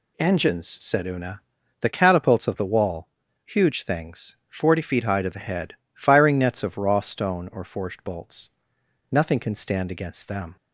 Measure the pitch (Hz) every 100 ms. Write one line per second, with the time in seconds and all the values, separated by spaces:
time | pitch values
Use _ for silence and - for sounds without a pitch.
0 | _ - 160 190 - 87 - - - 98
1 | 90 90 90 101 _ _ _ _ 117 -
2 | 185 175 - 117 - - 98 110 104 82
3 | - _ _ _ _ 208 180 - - 85
4 | 80 82 - - _ - 156 165 - 123
5 | 110 98 92 92 - 90 80 - _ -
6 | - 139 151 139 127 - 101 101 98 101
7 | - - 101 90 90 95 90 104 92 -
8 | - 87 - - - _ _ _ _ _
9 | _ 135 156 127 - 101 - 95 90 87
10 | 90 - - 101 85 85 _